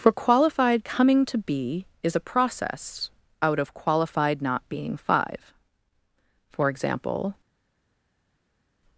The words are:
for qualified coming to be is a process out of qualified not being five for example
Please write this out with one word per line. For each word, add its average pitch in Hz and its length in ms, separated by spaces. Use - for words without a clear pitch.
for 226 100
qualified 240 760
coming 269 400
to - 120
be 143 480
is 165 100
a 165 60
process - 880
out 151 160
of 143 140
qualified 156 680
not 131 280
being 147 280
five - 560
for 143 200
example 135 680